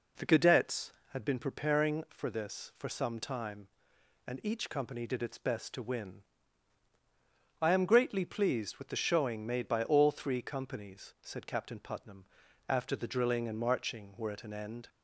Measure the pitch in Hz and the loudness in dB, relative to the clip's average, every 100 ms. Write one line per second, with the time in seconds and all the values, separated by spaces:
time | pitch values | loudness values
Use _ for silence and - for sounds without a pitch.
0 | _ - 131 160 170 156 - - - - | _ -8 4 6 8 6 4 -6 -8 -16
1 | _ 131 110 127 135 - 151 147 151 151 | _ -6 -2 -2 -4 -4 2 2 2 0
2 | - - 131 107 104 - - _ 127 - | -6 -6 -4 -4 -6 -10 -14 _ -8 -4
3 | 127 117 - 127 110 104 98 _ _ _ | -4 -4 -6 -6 -6 -8 -16 _ _ _
4 | _ _ - 127 208 226 - 151 120 117 | _ _ -10 -6 -4 -4 -4 -6 -4 -6
5 | 117 123 117 - 135 117 - - 110 123 | -4 -2 -4 -2 -2 -2 -4 -8 -4 -4
6 | 101 95 _ _ _ _ _ _ _ _ | -6 -12 _ _ _ _ _ _ _ _
7 | _ _ _ _ _ _ 160 185 185 226 | _ _ _ _ _ _ 4 4 8 6
8 | 247 196 180 - 202 120 104 - - 120 | 6 -2 -2 0 2 2 -2 -10 -6 -4
9 | - 170 131 110 110 123 117 113 113 147 | 2 2 2 -2 -2 -2 0 0 4 6
10 | 147 - 143 127 - 139 131 110 101 95 | 6 4 -2 -2 -2 -6 -6 -8 -10 -14
11 | - _ - 123 - 120 - 110 - 117 | -18 _ -10 -10 -2 -4 -4 -12 -6 -8
12 | - 98 95 _ - _ - 127 - 120 | -8 -18 -20 _ -20 _ -2 -2 0 -4
13 | 110 127 120 120 117 110 117 123 - 117 | -2 0 2 2 0 -2 0 0 -2 -8
14 | 101 95 110 104 110 104 107 117 117 _ | -14 -6 -6 -4 -8 -6 -6 -10 -14 _